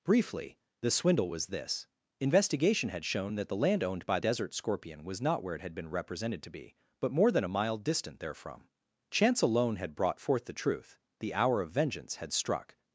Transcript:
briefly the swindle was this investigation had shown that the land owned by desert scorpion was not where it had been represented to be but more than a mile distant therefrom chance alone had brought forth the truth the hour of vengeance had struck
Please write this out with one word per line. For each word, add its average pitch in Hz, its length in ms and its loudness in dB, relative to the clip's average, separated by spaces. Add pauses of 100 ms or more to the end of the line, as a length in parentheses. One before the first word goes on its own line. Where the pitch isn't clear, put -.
briefly - 540 2 (240)
the 120 80 2
swindle 127 400 4
was 82 160 -4
this - 400 -6 (340)
investigation 156 720 2
had 90 160 -6
shown 104 300 -2
that 104 140 -2
the 101 120 -2
land 185 220 2
owned 92 240 -2
by 92 120 2
desert 110 360 0
scorpion 80 520 -6
was 95 160 -6
not 151 200 -2
where 90 140 -6
it 76 60 -10
had 87 120 -8
been 80 160 -8
represented 90 520 -4
to - 80 -14
be 71 260 -16 (240)
but 131 100 0
more 180 220 4
than 147 120 2
a 92 140 -2
mile 110 220 0
distant 104 420 -4
therefrom 73 440 -10 (480)
chance 233 320 4
alone 117 320 2
had 87 180 -6
brought 90 260 2
forth 127 260 0
the - 120 -10
truth - 400 -2 (220)
the 101 160 -4
hour 113 260 4
of 82 80 -4
vengeance 101 460 -2
had 78 180 -8
struck - 420 -2 (180)